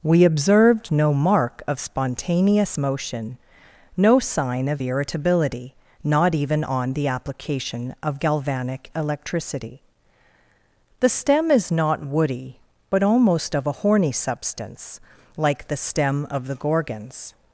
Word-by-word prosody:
We 165 +2 +6
observed 205 +8 +5
no 150 -1 +3
mark 145 -2 +1
of 145 -3 -2
spontaneous 180 +10 0
motion, 130 -4 -4 0.6
no 220 +7 +7
sign 130 - -2
of 145 -2 -3
irritability, 140 0 -1 0.3
not 150 +4 +3
even 150 +1 0
on 130 -2 -2
the 145 0 -2
application 130 -2 -5
of 150 -2 -4
galvanic 135 -4 -3
electricity. 150 -4 -5 1.2
The 255 - +5
stem 300 +6 +2
is 225 -11 +3
not 155 -2 0
woody, 135 -3 -2 0.3
but 195 0 +2
almost 200 -8 +3
of 145 0 -2
a 145 - 0
horny 205 -3 +2
substance, - - -6 0.4
like 150 -3 -1
the 150 - -3
stem 145 0 -1
of 135 -2 -5
the 140 -1 -6
Gorgons. 140 -6 -4
150 Hz, 125 wpm, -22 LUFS, 130-170 Hz, 1.2 s, no